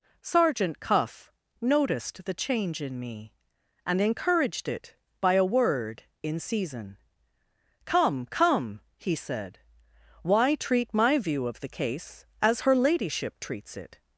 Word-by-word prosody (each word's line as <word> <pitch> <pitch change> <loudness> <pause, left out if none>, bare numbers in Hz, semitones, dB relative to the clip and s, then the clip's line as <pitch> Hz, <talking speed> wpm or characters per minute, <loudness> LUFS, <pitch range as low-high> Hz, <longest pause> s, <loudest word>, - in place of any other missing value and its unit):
Sergeant 290 - +2
Cuff - - 0 0.3
noticed 265 -7 0
the 190 - -3
change 190 - -2
in 130 -3 -6
me, 110 -3 -10 0.5
and 180 +1 +1
encouraged 320 - +1
it 465 0 -6 0.2
by 185 -1 +4
a 190 0 +5
word 140 - 0 0.2
in 155 +1 -3
season. 145 - -5 0.9
"Come! 140 - +2
come!" 245 - +2 0.2
he 175 -4 -2
said, 110 -11 -7 0.6
"why 230 - +4
treat 245 -5 0
my 235 +7 +5
view 145 - -2
of 120 - -7
the 135 - -7
case 130 +9 -6 0.2
as 225 +2 +4
her 265 0 +5
ladyship 280 +7 +1
treats - - -8
it? - - -13
190 Hz, 130 wpm, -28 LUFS, -, 0.9 s, a